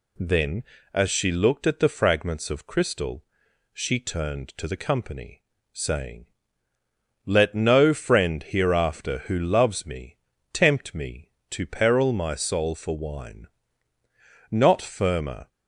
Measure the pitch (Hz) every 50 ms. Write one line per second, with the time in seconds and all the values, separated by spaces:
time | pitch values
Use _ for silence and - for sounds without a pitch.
0 | _ _ _ - 92 85 92 82 76 71 82 113 - _ - - _ _ - -
1 | 98 90 - - - 95 87 87 95 117 143 _ - 160 147 _ - 147 - -
2 | - 92 85 76 - 87 80 78 - - 78 69 - - - 170 180 - - -
3 | 73 64 64 64 _ _ _ _ _ _ _ _ _ _ _ - - - 123 123
4 | _ - - 85 78 76 71 69 67 - _ - - 78 95 - - - 143 127
5 | - - 76 65 60 - - _ _ _ _ _ _ _ _ - - - 80 71
6 | 65 60 58 60 - _ _ _ _ _ _ _ _ _ _ _ _ _ _ _
7 | _ _ _ _ _ 95 98 104 104 - - 107 110 117 123 135 143 156 151 -
8 | - - 123 107 92 85 80 76 - - - 98 92 90 87 85 85 78 76 -
9 | - - 67 64 - - 98 87 87 85 95 113 127 117 98 - - 80 65 64
10 | 62 - _ _ _ _ _ _ _ _ - - 180 156 143 131 - - - 82
11 | 71 64 60 64 - _ _ _ _ _ - - 92 - - - 110 113 120 131
12 | 135 135 120 98 85 80 76 - - - 98 85 80 80 78 - - - 80 76
13 | 78 76 73 69 62 57 53 53 - _ _ _ _ _ _ _ _ _ _ _
14 | _ _ _ _ _ - - - _ _ 110 110 123 165 185 - - - - -
15 | 104 90 90 85 76 69 62 50 - _ _ _ _